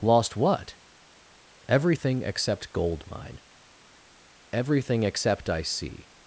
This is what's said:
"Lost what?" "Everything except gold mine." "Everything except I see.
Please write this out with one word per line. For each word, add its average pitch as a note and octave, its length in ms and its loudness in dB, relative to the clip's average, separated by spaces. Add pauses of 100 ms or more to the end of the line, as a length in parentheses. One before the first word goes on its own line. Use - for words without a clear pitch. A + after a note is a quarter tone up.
"Lost A2+ 340 4
what?" D3 400 0 (920)
"Everything C#3 560 2
except - 500 -4
gold E2+ 360 -2
mine." - 340 -14 (1120)
"Everything B2+ 500 2
except - 460 0
I E2 120 0
see. - 480 -8 (160)